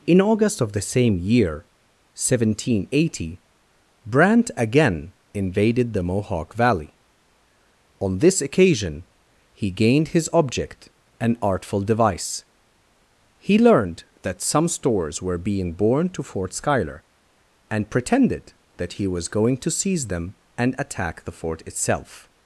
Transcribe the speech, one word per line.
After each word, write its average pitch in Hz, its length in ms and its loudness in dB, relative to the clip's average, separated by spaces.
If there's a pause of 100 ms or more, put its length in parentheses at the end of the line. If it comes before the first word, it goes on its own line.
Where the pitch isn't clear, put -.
In 175 120 8
August 208 420 2
of 110 100 0
the 101 100 -2
same 117 380 0
year, 92 480 0 (480)
seventeen 110 760 0
eighty, 135 480 -2 (640)
Brant 185 540 4
again 110 560 0 (220)
invaded 107 580 0
the 101 80 -2
Mohawk 90 540 -4
valley. 107 400 0 (1040)
On 95 180 -2
this 156 240 4
occasion 113 600 0 (500)
he 101 160 -4
gained 117 380 2
his 165 260 0
object - 560 -2 (300)
an 117 200 0
artful 101 420 -2
device. 107 640 0 (920)
He 208 220 2
learned 143 440 4 (200)
that 95 180 -6
some 156 260 0
stores 98 540 -2
were 90 160 -2
being 92 360 -2
borne 120 360 2
to 160 140 -8
Fort - 320 -8
Schuyler 95 480 -4 (680)
and 107 220 -4
pretended 214 640 0 (240)
that 90 160 -6
he 104 120 -4
was 90 220 -4
going 120 320 0
to - 100 -4
seize 165 380 -2
them 90 260 -6 (240)
and 123 220 0
attack - 460 -8
the 87 120 -12
fort 80 300 -6
itself. - 640 -6 (140)